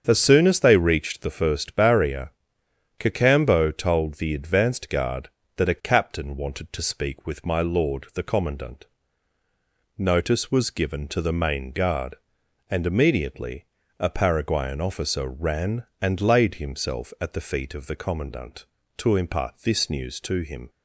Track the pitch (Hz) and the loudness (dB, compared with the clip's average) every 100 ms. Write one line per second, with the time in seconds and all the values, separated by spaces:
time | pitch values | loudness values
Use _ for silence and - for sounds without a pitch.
0 | - 113 - 143 180 185 127 101 85 82 | 4 4 8 8 8 6 6 8 6 2
1 | - - 78 - 80 73 - - 110 117 | 0 -8 -8 -2 0 0 -4 2 4 4
2 | 76 67 65 _ _ _ _ _ _ _ | 2 -2 -10 _ _ _ _ _ _ _
3 | 113 - 127 143 147 87 80 - 90 82 | -6 2 4 4 4 4 4 0 0 0
4 | 78 - 80 73 78 92 117 120 - 71 | 0 -4 -4 -4 0 2 2 -2 -4 -4
5 | 64 65 - _ _ - 90 85 - 120 | -2 -6 -10 _ _ -2 0 0 2 2
6 | - - 71 69 69 - 78 - - - | 2 -10 -8 -6 -8 -8 -12 -6 -6 -4
7 | 71 69 - 78 87 82 85 87 76 67 | -6 -6 -10 -6 -2 -2 0 0 0 -4
8 | - - - 107 82 69 65 58 - _ | -8 -8 -2 0 -2 -6 -12 -14 -20 _
9 | _ _ _ _ _ _ _ _ _ - | _ _ _ _ _ _ _ _ _ -4
10 | 92 87 87 120 - 131 117 - 73 73 | 2 2 2 -2 2 0 0 -2 -4 -4
11 | 73 - 82 85 82 69 65 65 90 73 | -6 -4 -2 0 0 -2 -6 -2 -2 -2
12 | 65 - _ _ _ _ _ 92 87 98 | -6 -12 _ _ _ _ _ -2 0 2
13 | 160 117 69 - 62 65 _ _ _ _ | 2 2 -4 -8 -10 -10 _ _ _ _
14 | 87 - 95 80 73 78 65 69 92 - | -6 0 2 0 0 -2 -2 -4 -6 -4
15 | 76 71 65 67 82 76 92 117 - _ | -4 -4 -6 -4 -4 -2 -2 -6 -10 _
16 | 95 92 104 123 107 - 71 69 - 62 | -4 0 2 4 2 -2 -8 -6 -6 -6
17 | 62 - 87 - - 71 65 73 65 78 | -10 -8 -6 -6 -6 -6 -6 -12 -10 -8
18 | - 80 71 62 62 - _ _ _ - | -6 -6 -8 -10 -14 -18 _ _ _ -4
19 | 117 98 90 80 64 _ 117 107 - 73 | 0 0 0 -4 -6 _ -2 -2 -2 -4
20 | 64 - - 92 76 67 62 _ | -6 -10 -6 -6 -4 -10 -14 _